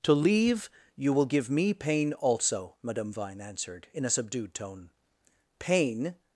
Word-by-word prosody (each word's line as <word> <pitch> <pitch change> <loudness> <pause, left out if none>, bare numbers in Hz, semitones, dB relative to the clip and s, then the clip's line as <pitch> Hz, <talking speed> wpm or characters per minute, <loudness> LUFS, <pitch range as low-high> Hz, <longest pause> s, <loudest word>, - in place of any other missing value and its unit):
"To 155 - +7
leave 215 +9 +4 0.3
you 140 0 +1
will 145 +1 +5
give 140 -1 0
me 170 +9 +2
pain 150 -2 0
also," 95 -8 +1
Madame 110 -3 -5
Vine 100 -2 -9
answered, 95 -3 -8
in - - -4
a - - -1
subdued 115 -5 -1
tone. 95 -4 -10 0.7
Pain? 170 -2 +1
125 Hz, 150 wpm, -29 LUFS, 105-150 Hz, 0.7 s, To